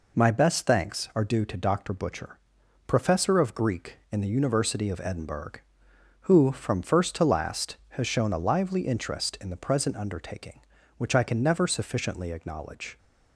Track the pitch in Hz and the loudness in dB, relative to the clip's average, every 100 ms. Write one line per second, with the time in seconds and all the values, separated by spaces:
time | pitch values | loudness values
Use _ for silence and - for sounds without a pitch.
0 | _ - 117 110 160 - - 113 82 - | _ 4 4 6 2 2 2 2 2 -8
1 | - 113 107 113 104 92 98 98 - 92 | -6 -2 0 0 0 -2 0 -2 -4 -6
2 | 87 - - - _ _ _ _ - 131 | -6 -8 -16 -18 _ _ _ _ 0 2
3 | - 180 - 190 123 - 113 90 - - | 4 2 4 2 2 0 -2 -2 -8 -20
4 | _ 104 101 120 139 110 110 107 104 92 | _ -4 0 0 2 2 0 -2 -4 -4
5 | 90 87 78 76 73 - _ _ _ _ | -6 -6 -6 -8 -10 -16 _ _ _ _
6 | _ _ - 180 135 139 - 95 - 165 | _ _ 6 6 6 0 -2 -2 2 2
7 | 180 - 160 82 82 - - - - - | 2 2 2 2 0 -6 -8 -10 -12 -6
8 | 120 - 110 82 92 160 185 190 - 117 | -2 0 0 0 0 0 0 -2 -2 -2
9 | - 71 - - 92 87 - 139 143 101 | -4 -6 -6 -8 -10 -8 -2 0 0 -4
10 | 104 85 - - - - _ _ _ _ | -6 -8 -10 -14 -16 -20 _ _ _ _
11 | 120 131 117 113 143 170 180 - - 120 | 2 2 2 0 2 2 0 -2 -4 -4
12 | - 90 87 82 80 78 73 - - - | -4 -6 -8 -8 -8 -10 -10 -14 -16 -16
13 | _ _ _ | _ _ _